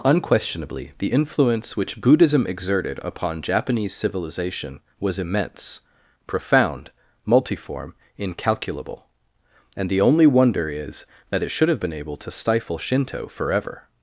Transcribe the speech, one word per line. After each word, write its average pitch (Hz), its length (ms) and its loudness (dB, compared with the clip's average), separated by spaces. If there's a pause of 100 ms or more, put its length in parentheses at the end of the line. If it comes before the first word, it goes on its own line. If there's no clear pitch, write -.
Unquestionably 104 920 0
the 101 160 -2
influence 127 640 0
which - 240 -4
Buddhism 143 480 6
exerted 90 560 -2
upon 82 380 -4
Japanese 104 520 -2
civilization 87 840 -4 (200)
was 95 200 -2
immense, - 640 -4 (440)
profound, 87 680 0 (360)
multiform, 87 680 0 (240)
incalculable; 95 920 -4 (680)
and 95 140 -4
the 95 100 2
only 143 260 6
wonder 123 440 4
is 73 360 -8 (260)
that 92 120 0
it 82 60 -4
should 160 200 2
have 139 100 0
been 85 140 -4
able 73 240 -8
to - 140 -12
stifle 113 460 -2
Shinto - 500 -4
forever. - 600 -4 (140)